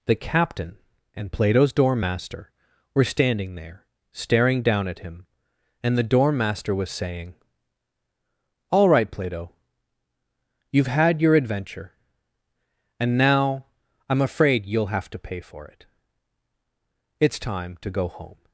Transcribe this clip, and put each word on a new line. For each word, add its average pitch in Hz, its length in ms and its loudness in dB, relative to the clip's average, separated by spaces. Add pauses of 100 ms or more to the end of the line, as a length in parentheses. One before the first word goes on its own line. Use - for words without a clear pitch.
The 113 100 2
captain 107 640 -4 (340)
and 104 180 -10
Plato's 117 400 4
dorm 131 300 2
master 90 520 -8 (420)
were 135 100 2
standing 104 520 -2
there, 82 300 -16 (260)
staring 123 500 2
down 104 260 0
at 87 120 -8
him, 87 260 -14 (580)
and 120 140 2
the 117 100 0
dorm 135 300 4
master 107 360 -2
was 95 160 -2
saying, 87 460 -10 (1400)
"All 196 160 6
right, 123 240 4
Plato, 87 400 -8 (1200)
you've 131 240 0
had 160 240 2
your 156 160 4
adventure, 101 560 -4 (1040)
and 120 200 0
now 135 480 2 (420)
I'm 135 140 0
afraid 131 440 2
you'll 104 280 -2
have 95 160 -6
to 92 80 -14
pay 90 240 -12
for 73 260 -18
it. - 180 -20 (1300)
It's 151 180 2
time 90 440 -8
to 104 80 -8
go 90 180 -2
home." 87 320 -14 (140)